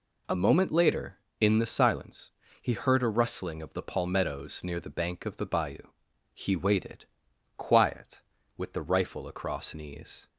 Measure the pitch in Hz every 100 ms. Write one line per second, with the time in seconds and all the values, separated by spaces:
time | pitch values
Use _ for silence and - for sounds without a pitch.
0 | _ _ - 92 98 156 185 156 170 76
1 | 64 - _ _ 107 110 113 - 123 73
2 | - - - _ _ - - 113 - 131
3 | 123 107 120 - 90 80 78 - - 95
4 | 90 95 85 71 76 - 90 87 82 76
5 | 85 87 107 - 104 85 76 78 - _
6 | _ _ _ - - 90 92 104 - -
7 | - _ _ _ _ - - 117 101 -
8 | - - _ _ _ - 92 87 76 92
9 | 90 - 71 - 76 73 - 78 76 73
10 | - - -